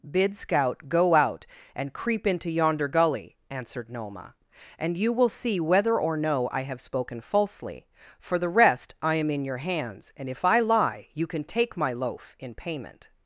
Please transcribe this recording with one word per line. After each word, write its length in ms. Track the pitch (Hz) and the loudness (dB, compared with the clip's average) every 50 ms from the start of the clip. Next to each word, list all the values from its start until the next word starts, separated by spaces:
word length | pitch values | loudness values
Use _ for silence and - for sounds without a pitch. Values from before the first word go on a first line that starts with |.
| - 160 | -16 -2
"Bid 260 | 143 185 190 202 202 | 0 0 0 2 0
scout 540 | - - - 175 147 139 127 - _ - 135 | -4 -4 0 2 2 2 2 -2 _ -8 0
go 240 | 165 170 180 180 165 | 2 4 4 6 6
out 320 | 156 139 117 90 78 - - - - - - _ | 6 6 4 0 -6 -14 -20 -20 -20 -20 -12 _
and 180 | - 139 139 _ | -8 -8 -6 _
creep 320 | - - 233 226 214 - | -6 -2 -2 -2 0 0
into 240 | 208 180 170 - 175 | 0 0 0 -2 -2
yonder 380 | 160 165 160 156 156 151 147 | 0 2 2 2 2 0 -2
gully," 500 | 139 139 165 165 160 139 110 85 85 _ _ _ _ | 0 4 4 4 4 2 -2 -6 -12 _ _ _ _
answered 400 | 139 131 123 - - 131 117 113 | -8 -8 -8 -6 -8 -10 -8 -8
Noma, 460 | 120 120 110 104 101 90 - 120 - _ _ _ _ - - - - - | -8 -8 -8 -8 -10 -12 -14 -16 -20 _ _ _ _ -20 -20 -20 -10 -6
"and 180 | - 170 175 | -4 -4 -2
you 160 | 170 208 233 240 | 0 0 0 4
will 160 | 233 254 226 | 4 2 2
see 300 | - - - 240 208 180 | 2 -2 -2 0 0 0
whether 400 | 160 156 175 196 202 226 226 - | 2 4 4 4 4 2 0 2
or 180 | - 165 160 | 0 0 -2
no 320 | 151 151 156 147 131 123 113 | -2 0 0 0 0 0 -2
I 100 | - 135 | -2 -4
have 200 | 135 139 135 - | -6 -6 -8 -8
spoken 400 | - - - 127 127 - 123 117 | -8 -4 -4 -4 -4 -4 -8 -12
falsely. 680 | - - - 208 208 190 - - - 101 80 64 _ _ _ _ - - - _ | -8 0 2 2 2 2 -4 -8 -8 -10 -10 -12 _ _ _ _ -20 -20 -20 _
For 200 | - - 180 175 | -4 -2 -2 0
the 100 | 175 170 | 0 2
rest, 460 | 175 220 233 180 123 127 - - - _ | 6 6 6 6 6 2 -4 -8 -6 _
I 140 | - 160 160 | -2 0 0
am 140 | 160 156 151 | 2 0 0
in 160 | 147 143 139 | 0 -2 -2
your 120 | 135 131 | -4 -4
hands, 540 | 127 143 180 185 160 131 113 98 - - - _ | -6 -4 -4 -4 -4 -4 -6 -8 -12 -14 -16 _
and 100 | - 135 | -10 -8
if 160 | 131 127 - - | -8 -6 0 2
I 160 | 180 208 240 | 2 4 4
lie 480 | 233 220 226 226 175 123 107 107 98 _ _ | 4 4 4 4 2 2 -2 -6 -18 _ _
you 140 | 147 165 | -4 -4
can 160 | 160 - 156 147 | -2 -2 -6 -6
take 340 | - - 233 240 233 - | -2 -2 -2 -2 -2 -2
my 160 | 175 151 135 120 | -2 -2 -2 0
loaf 420 | 120 131 120 98 - - - - _ | -2 -4 -4 -4 -6 -14 -20 -16 _
in 160 | 139 123 117 | -14 -12 -12
payment." 560 | - - 175 160 143 110 76 - _ - - _ _ _ | -10 -8 -8 -8 -8 -8 -12 -14 _ -20 -20 _ _ _